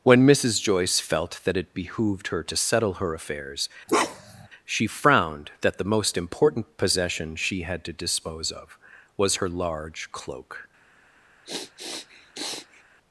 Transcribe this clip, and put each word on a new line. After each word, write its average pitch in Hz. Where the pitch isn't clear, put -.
When 127
Missus 135
Joyce 92
felt 80
that 90
it 90
behooved 95
her 85
to -
settle 113
her 87
affairs, 71
she -
frowned 82
that 98
the 98
most 107
important 117
possession 87
she 95
had 85
to 85
dispose 82
of -
was 98
her 95
large 80
cloak. -